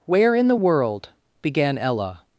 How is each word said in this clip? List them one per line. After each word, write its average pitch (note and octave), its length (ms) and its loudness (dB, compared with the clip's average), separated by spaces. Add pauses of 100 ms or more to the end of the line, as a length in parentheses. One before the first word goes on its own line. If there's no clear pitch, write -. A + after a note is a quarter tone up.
"Where G#3 260 2
in B3 140 2
the B3 80 4
world" D3 560 0 (320)
began C#3+ 340 -2
Ella. G#2 460 -4 (160)